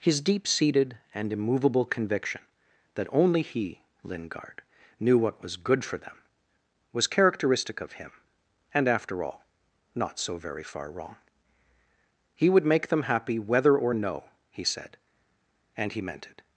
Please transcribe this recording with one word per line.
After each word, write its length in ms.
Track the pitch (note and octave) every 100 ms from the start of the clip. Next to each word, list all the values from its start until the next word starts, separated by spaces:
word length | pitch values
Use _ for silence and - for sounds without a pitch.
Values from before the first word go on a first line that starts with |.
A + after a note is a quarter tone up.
His 180 | F3 D3
deep 280 | D3 G3+ -
seated 500 | - D3+ C#3 C3+ A#2+ _
and 180 | G#2 G#2+
immovable 540 | G#2 G#2+ C3 C3+ B2
conviction 560 | A#2+ - G#2 G#2 - - _ _ _ _ _
that 120 | - G2
only 320 | C3+ F3+ E3+
he 400 | D#3 A#2+ F#2+ - _ _
Lingard 600 | F2+ F2+ E2 - - - _ _ - _
knew 200 | A2+ B2
what 240 | A2 -
was 160 | F2+ F2+
good 260 | F2 C3
for 140 | - F2
them 180 | - - _ _ _ _ _ _ _
was 120 | A#2+ -
characteristic 760 | - F#3+ F3+ C#3 B2+ - -
of 100 | F2+
him 180 | - D2+ - _ _ _ _ _
and, 140 | D3 B2+
after 340 | A2+ - F#2
all, 240 | D2+ - _ _ _ _ _
not 240 | A#2+ F2+ -
so 200 | - E2+
very 260 | E2+ D2+
far 260 | D#2 D#2 D2
wrong. 280 | F2 E2 G#2+ _ _ _ _ _ _ _ _ _ _ _
He 140 | _ E3+
would 180 | F#3+ D3+
make 220 | D#3+ -
them 160 | D#3+
happy 340 | B2 A#2 - A2+
whether 380 | G#2 B2 C#3+ C#3
or 180 | A#2+
no, 340 | A2+ G2+ D2 - _ _
he 100 | -
said, 360 | F2+ - - - _ _ _ _ _ _ _ -
and 160 | G#2+
he 80 | A2
meant 280 | F#2 C#2+ -
it. 120 | - _